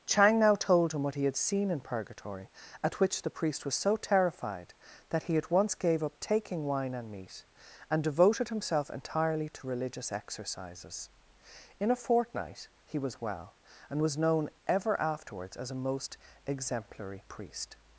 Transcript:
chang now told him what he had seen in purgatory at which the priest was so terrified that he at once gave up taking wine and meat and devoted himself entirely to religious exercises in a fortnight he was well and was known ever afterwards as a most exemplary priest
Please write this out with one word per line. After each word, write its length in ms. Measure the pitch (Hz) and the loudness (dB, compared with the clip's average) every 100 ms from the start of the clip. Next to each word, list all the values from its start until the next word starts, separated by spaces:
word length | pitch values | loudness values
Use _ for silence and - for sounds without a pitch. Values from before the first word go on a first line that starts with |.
| - | 0
chang 320 | - 202 226 | 6 6 8
now 160 | 214 | 6
told 380 | 202 - 175 165 | 4 6 6 6
him 100 | 151 | 0
what 120 | 139 | -2
he 100 | 143 | 0
had 100 | 139 | 0
seen 340 | - - 196 202 | 0 -2 0 0
in 100 | 151 | -2
purgatory 720 | - 117 104 - 107 98 95 - - - | -2 -4 -4 -10 -8 -8 -10 -16 -20 -4
at 160 | 151 - | -4 2
which 220 | 190 - | 0 0
the 80 | - | -6
priest 360 | - 160 - | -2 -2 -2
was 100 | 139 | -4
so 200 | - 196 | 0 0
terrified 800 | 214 - 196 180 - 113 92 90 - - - _ | 0 4 4 4 0 -6 -6 -12 -20 -20 -20 _
that 140 | 160 | -2
he 140 | - 160 | 2 0
at 140 | - | 4
once 240 | 175 208 | 2 2
gave 280 | - 175 160 | 2 2 2
up 160 | 151 _ | 0 _
taking 460 | - 214 - 170 | 0 0 0 -4
wine 280 | 143 139 131 | 0 -2 -2
and 180 | 127 113 | -6 -8
meat 340 | 101 92 - - _ - - - | -10 -12 -16 -20 _ -20 -20 -2
and 140 | 156 | 0
devoted 460 | 151 143 185 220 233 | 2 6 6 6 -2
himself 400 | 220 - 156 143 | -4 0 0 0
entirely 580 | 139 - 160 160 160 151 | -8 -4 0 0 0 -4
to 180 | - 131 | -6 -6
religious 440 | 123 127 127 - | -4 -4 -6 -6
exercises 1000 | 104 - - 104 - 92 87 82 - - _ _ _ - - - - | -6 -6 -10 -8 -8 -10 -12 -12 -12 -14 _ _ _ -20 -20 -20 -4
in 120 | 208 | 0
a 40 | |
fortnight 760 | 247 - 233 233 117 80 - - _ | 0 2 2 2 -4 -6 -10 -18 _
he 140 | _ 151 | _ -4
was 220 | 131 - | -4 -4
well 360 | 110 90 92 _ - - - | -6 -6 -10 _ -20 -20 -6
and 140 | 147 | 0
was 160 | 156 143 | 0 2
known 320 | 160 160 151 _ - | 2 2 0 _ -2
ever 320 | 190 220 - | 0 0 0
afterwards 580 | 156 156 - 98 92 - | -2 -4 -8 -10 -8 -8
as 120 | 123 | -6
a 160 | 131 | -4
most 320 | 131 135 - - - - | -2 -2 -6 -14 -20 -12
exemplary 800 | - 139 - 120 - - 98 98 - | -6 -4 -2 -4 -6 -10 -8 -10 -12
priest 500 | - 98 - - - _ | -14 -12 -10 -12 -14 _